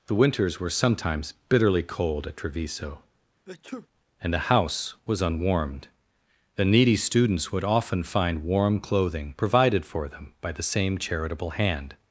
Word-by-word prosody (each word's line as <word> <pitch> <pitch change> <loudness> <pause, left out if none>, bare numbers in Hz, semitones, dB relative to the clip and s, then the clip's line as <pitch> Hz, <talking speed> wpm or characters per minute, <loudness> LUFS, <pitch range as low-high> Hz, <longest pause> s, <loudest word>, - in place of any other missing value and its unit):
The 105 - -1
winters 115 - +3
were 90 - -4
sometimes 85 - 0 0.2
bitterly 105 -9 +4
cold 80 -3 -4
at - - -11
Treviso, 80 -2 -7 1.2
and - - -4
the - - -1
house - - +2
was 110 -4 -2
unwarmed. 80 -5 -2 0.7
The 100 - +1
needy 115 +3 +6
students 105 -7 +2
would 95 0 -3
often 105 -3 0
find 85 -3 -1
warm 100 +4 +2
clothing 85 -8 -2
provided 110 -5 +3
for 75 -3 -6
them - - -17
by - - -5
the - - -9
same 95 -1 0
charitable 85 -1 -4
hand. 80 -10 -2
95 Hz, 145 wpm, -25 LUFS, 80-105 Hz, 1.2 s, needy